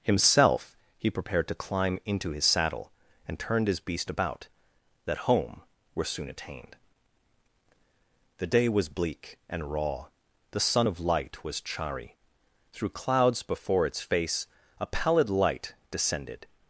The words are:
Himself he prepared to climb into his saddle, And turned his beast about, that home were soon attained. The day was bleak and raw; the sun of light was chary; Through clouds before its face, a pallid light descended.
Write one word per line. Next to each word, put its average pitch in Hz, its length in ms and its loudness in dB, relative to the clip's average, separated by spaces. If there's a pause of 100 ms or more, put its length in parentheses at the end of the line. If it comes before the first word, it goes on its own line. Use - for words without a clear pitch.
Himself 101 720 4 (200)
he 110 140 0
prepared 90 380 -2
to 85 60 -4
climb 95 500 -2
into 98 260 -2
his 76 140 -4
saddle, 76 460 0 (360)
And - 120 -6
turned 113 280 2
his 95 120 0
beast - 300 -6
about, 87 380 -4 (580)
that 80 140 -2
home 85 440 0 (320)
were 80 100 0
soon 76 240 -6
attained. - 480 -14 (1600)
The 92 100 -2
day 120 220 4
was 101 200 2
bleak - 500 -4 (100)
and 76 220 -6
raw; 76 360 -2 (440)
the 104 80 -4
sun 117 280 2
of 90 140 -2
light 82 460 -2
was 76 180 -6
chary; 69 540 -8 (560)
Through - 180 -4
clouds 127 520 2
before 90 440 0
its - 160 -4
face, - 460 -2 (320)
a 90 60 -4
pallid 160 440 2
light 95 440 0 (180)
descended. 67 540 -4 (240)